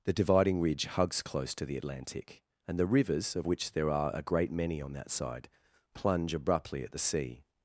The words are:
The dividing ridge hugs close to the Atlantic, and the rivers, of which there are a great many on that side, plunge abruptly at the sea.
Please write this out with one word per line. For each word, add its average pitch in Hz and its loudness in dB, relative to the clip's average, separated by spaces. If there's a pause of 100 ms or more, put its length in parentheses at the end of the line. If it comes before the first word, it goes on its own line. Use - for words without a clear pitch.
The 95 0
dividing 95 4
ridge 78 2
hugs - 0
close - -6
to - -4
the 69 -6
Atlantic, - -10 (260)
and 87 -2
the 90 6
rivers, 101 2
of 82 -2
which - -2
there 78 2
are 73 0
a 76 -6
great 85 0
many 82 -2
on 69 -8
that 69 -10
side, 62 -6 (460)
plunge 85 0
abruptly 76 -2
at - -10
the - -10
sea. 64 -2 (200)